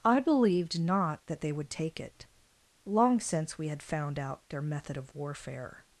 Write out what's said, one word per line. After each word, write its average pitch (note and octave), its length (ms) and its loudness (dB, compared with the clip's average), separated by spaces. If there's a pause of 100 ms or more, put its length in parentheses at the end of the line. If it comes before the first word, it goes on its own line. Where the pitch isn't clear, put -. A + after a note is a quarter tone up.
I A#3+ 160 6
believed G3+ 600 4
not E3+ 480 2
that D#3 140 -6
they D#3 100 -2
would D3 180 -6
take D#3+ 300 -4
it. - 260 -14 (600)
Long A3+ 340 4
since D#3+ 380 -2
we D#3 100 -4
had D3 160 -8
found D3 340 -4
out C3+ 320 -6
their C#3+ 120 -6
method D3 360 -6
of C3+ 180 -14
warfare. C#3+ 680 -10 (160)